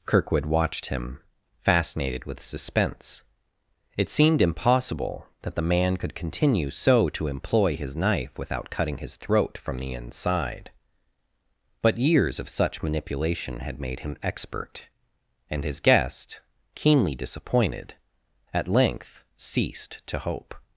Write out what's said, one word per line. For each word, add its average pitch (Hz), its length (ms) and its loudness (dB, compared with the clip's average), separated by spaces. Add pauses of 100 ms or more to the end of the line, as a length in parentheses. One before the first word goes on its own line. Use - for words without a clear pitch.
Kirkwood 82 400 2
watched 78 420 0
him, 65 320 -6 (400)
fascinated 73 640 0
with - 160 -8
suspense; - 800 -2 (760)
it 98 100 0
seemed 156 320 4
impossible 80 840 0 (160)
that 87 140 -6
the 82 140 0
man 90 280 2
could 87 180 -6
continue 87 560 2
so 117 380 4
to 78 180 -4
employ 78 500 0
his 67 200 -6
knife 87 420 -2
without - 320 -6
cutting 73 280 -2
his 69 180 -8
throat - 420 0
from 65 200 -6
the 65 160 -4
inside. 60 760 -4 (1120)
But 113 160 2
years 123 400 4
of 69 100 -4
such - 340 0
manipulation 76 760 -2
had 69 200 -8
made 64 200 -6
him - 220 -6
expert, - 680 -6 (640)
and 71 140 -2
his 71 160 -2
guest, - 600 2 (340)
keenly 127 400 4
disappointed, 64 800 -2 (600)
at 87 140 0
length 95 540 0 (140)
ceased - 680 -2
to - 140 -4
hope. - 340 -6 (220)